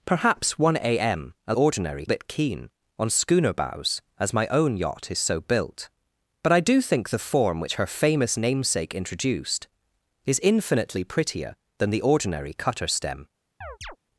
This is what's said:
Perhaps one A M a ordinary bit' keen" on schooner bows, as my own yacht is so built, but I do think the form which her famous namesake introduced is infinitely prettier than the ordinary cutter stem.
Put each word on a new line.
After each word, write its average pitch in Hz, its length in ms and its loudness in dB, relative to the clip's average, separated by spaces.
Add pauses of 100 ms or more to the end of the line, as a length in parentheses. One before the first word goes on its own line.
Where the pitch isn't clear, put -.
Perhaps - 540 0
one 160 180 4
A 117 220 2
M 85 340 -2 (140)
a 110 80 0
ordinary 95 500 0
bit' - 240 -2
keen" 90 400 -4 (300)
on 110 120 0
schooner 160 440 2
bows, - 480 -4 (180)
as 98 140 0
my 110 140 2
own 143 280 2
yacht 85 340 -4
is - 80 -4
so 82 220 0
built, - 480 -2 (540)
but 160 100 4
I 175 80 6
do 247 220 4
think 127 280 0
the 113 80 0
form 98 420 2
which - 160 -4
her 101 100 0
famous 151 500 2
namesake 120 580 0
introduced 95 760 -4 (580)
is 135 160 0
infinitely 156 640 2
prettier 87 520 -4 (220)
than 101 120 2
the 104 120 0
ordinary 92 500 0
cutter - 360 -4
stem. 69 400 -6 (920)